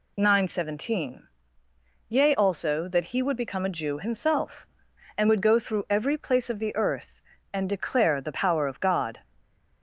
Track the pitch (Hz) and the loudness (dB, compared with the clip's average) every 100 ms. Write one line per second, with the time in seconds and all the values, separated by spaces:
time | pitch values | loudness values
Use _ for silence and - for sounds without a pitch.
0 | _ - 208 202 190 - 151 151 - 214 | _ 0 2 4 2 0 -2 -6 -4 -4
1 | 143 - _ _ _ _ _ _ _ _ | -4 -10 _ _ _ _ _ _ _ _
2 | _ 240 294 277 196 175 156 151 180 175 | _ 2 2 4 2 2 0 -2 0 0
3 | 170 254 254 247 233 190 190 165 151 143 | 0 -2 -2 -2 -4 -2 -4 -4 -4 -4
4 | 196 220 311 311 135 - - _ _ _ | -4 0 0 0 -4 -10 -20 _ _ _
5 | - - 214 214 220 233 - 214 - 208 | -14 0 2 4 4 2 2 -4 0 0
6 | 240 302 - 254 247 208 214 - 196 135 | 0 -2 0 0 2 -2 -4 0 -2 -2
7 | - - _ _ _ 196 190 170 - 254 | -8 -20 _ _ _ -4 -2 -2 -2 2
8 | 185 139 135 - 190 165 143 - 185 165 | 2 2 -4 -2 0 0 0 0 0 0
9 | 117 - _ _ _ _ _ _ | -2 -8 _ _ _ _ _ _